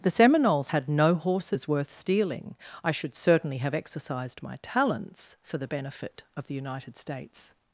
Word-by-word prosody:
The 185 - +3
Seminoles 230 - +6
had 150 -3 -1
no 155 +3 +5
horses 180 -5 0
worth 145 -2 -1
stealing, 190 +5 -1 0.3
I 165 - +3
should 150 -4 -4
certainly 160 -5 +3
have 140 +3 -3
exercised 140 -5 -6
my - - -10
talents 215 -7 -2
for 160 - -7
the 135 -3 -7
benefit 140 -1 -8
of 145 - -10
the 140 - -7
United 135 -1 -9
States. - - -11
155 Hz, 165 wpm, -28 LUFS, 140-185 Hz, 0.3 s, Seminoles